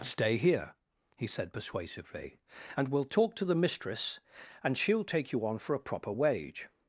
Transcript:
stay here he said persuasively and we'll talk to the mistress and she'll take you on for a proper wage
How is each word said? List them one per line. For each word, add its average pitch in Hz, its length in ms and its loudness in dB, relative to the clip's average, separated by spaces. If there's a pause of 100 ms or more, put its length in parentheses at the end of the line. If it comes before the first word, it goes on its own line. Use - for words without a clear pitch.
stay 113 360 2
here 131 380 4 (400)
he 117 120 -4
said - 260 -4
persuasively 80 880 -8 (380)
and 135 140 0
we'll 139 140 2
talk 220 320 2
to - 80 -2
the 180 100 2
mistress - 680 0 (420)
and 131 140 2
she'll 214 280 2
take 160 280 -2
you 110 140 0
on 110 120 0
for 147 160 -2
a 135 60 -2
proper - 320 -4
wage 104 580 -2 (200)